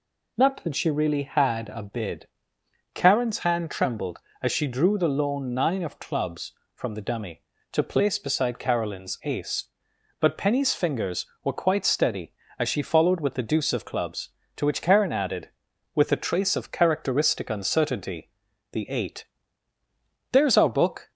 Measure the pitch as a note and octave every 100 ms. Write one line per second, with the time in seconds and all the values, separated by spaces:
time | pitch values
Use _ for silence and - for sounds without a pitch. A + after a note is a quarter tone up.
0 | _ _ _ - C4+ C4+ D#3+ - E3 D3
1 | D3+ D3 C#3 - C3+ A2+ G#2+ A2+ G#2 A#2+
2 | G#2+ E2+ - _ _ _ _ _ _ -
3 | F3+ G#3+ A#3+ - F3 E3+ E3 - C#3 A2
4 | F#2+ F2 _ _ B2+ - D3 A#2+ F3+ G#3
5 | E3+ C#3 C#3+ C#3+ C3 B2 D3 F#3+ E3 -
6 | - C#3 F#2+ E2+ - _ _ _ A#2+ G#2+
7 | G2+ A2+ G2 D#2+ _ _ _ - - -
8 | G3+ - C3+ - B2+ A#2+ - A#2+ G#2+ F#2+
9 | F#2+ - D3 A2+ - - - _ _ _
10 | _ _ D#3 - G3 B3 C#4 - E3+ B2+
11 | F#2+ F2+ - _ C#3 - - G3 - -
12 | C3+ G2 E2 _ _ - A#2+ D3 C#3 D#3+
13 | E3+ F3+ C#3+ - A2+ D#3 - A#2 - G#2
14 | E2+ - - _ _ - D3 - - G3+
15 | G3 A2 F#2 F#2 - _ _ _ _ -
16 | C#3+ C3 - F3 G3 B2+ - - E3+ D3+
17 | - B2+ D3+ - - G#2+ G2 - D3+ A2+
18 | F#2+ E2+ - _ _ _ _ A2 G#2 C3
19 | F#2 - - _ _ _ _ _ _ _
20 | _ _ _ C4 D4 G#3+ D3+ B2 F3+ -
21 | -